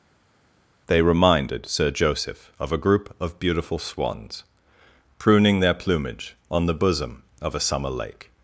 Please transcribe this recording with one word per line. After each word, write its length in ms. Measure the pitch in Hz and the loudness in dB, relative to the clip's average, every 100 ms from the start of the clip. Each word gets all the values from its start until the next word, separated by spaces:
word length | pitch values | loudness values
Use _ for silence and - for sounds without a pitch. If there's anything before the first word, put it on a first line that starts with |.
| _ _ _ _ _ _ _ _ - | _ _ _ _ _ _ _ _ 0
They 140 | 85 | 2
reminded 680 | 85 85 92 80 67 - - | 4 4 4 4 0 -8 -6
Sir 220 | - 76 | -2 -2
Joseph 600 | 71 80 73 - - - _ | 0 0 0 -8 -14 -20 _
of 120 | 71 | -6
a 60 | 80 | -2
group 380 | 98 101 101 - | 2 2 0 -10
of 200 | 87 - | -10 -4
beautiful 400 | 90 82 78 82 | -2 -2 -4 -8
swans, 640 | - - 64 55 52 - _ _ _ _ _ _ _ _ | -8 -6 -6 -6 -14 -18 _ _ _ _ _ _ _ _
pruning 440 | 110 107 104 98 | 4 6 6 4
their 140 | 90 | 2
plumage 640 | 85 - 85 65 53 - _ _ | 2 -2 -2 -2 -10 -18 _ _
on 160 | 85 85 | -2 0
the 80 | |
bosom 480 | 78 98 78 65 62 _ _ | 0 0 0 -6 -10 _ _
of 140 | 76 | -8
a 60 | 73 | -6
summer 300 | - 69 69 | -4 -4 -4
lake. 400 | 64 55 - - _ | -8 -10 -14 -20 _